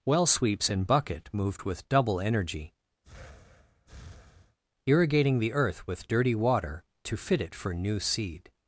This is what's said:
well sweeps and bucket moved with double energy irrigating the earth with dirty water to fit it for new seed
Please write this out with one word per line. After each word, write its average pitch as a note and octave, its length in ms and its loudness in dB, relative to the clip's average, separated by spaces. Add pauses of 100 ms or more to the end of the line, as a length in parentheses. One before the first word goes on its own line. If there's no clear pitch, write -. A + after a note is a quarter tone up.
well E3 220 4
sweeps G#2+ 420 2
and F#2+ 200 0
bucket B2 440 0
moved G2 300 -2
with - 260 -6
double A#2 320 2
energy F#2 540 -2 (2000)
irrigating C#3+ 540 4
the A2 140 0
earth C3+ 340 -2
with - 220 -8
dirty A#2+ 280 2
water G#2+ 480 0 (200)
to - 120 -4
fit D#3+ 240 0
it E2+ 160 -6
for F#2 180 -6
new F#2+ 280 -2
seed F2 480 -6 (180)